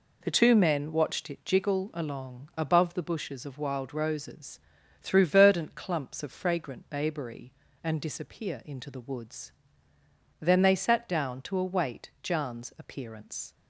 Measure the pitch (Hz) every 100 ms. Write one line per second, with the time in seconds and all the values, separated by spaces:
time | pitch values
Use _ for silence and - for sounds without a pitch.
0 | _ _ - - 240 226 170 143 147 160
1 | 156 - - 143 - 190 190 190 190 175
2 | 156 139 131 123 143 - 147 175 180 180
3 | 156 165 - 131 143 135 147 139 135 147
4 | 156 151 135 - - - _ _ _ _
5 | - 190 175 196 202 180 156 - - 170
6 | 131 - 143 - 180 170 156 117 - 143
7 | 156 151 123 - 127 _ _ _ 165 160
8 | 156 - 147 - 214 131 - 135 139 127
9 | 120 131 117 - - _ _ _ _ _
10 | _ _ _ _ 160 180 190 185 - 233
11 | - 165 135 127 - 190 185 185 139 110
12 | - _ - 165 139 120 117 - - -
13 | 117 110 107 - - _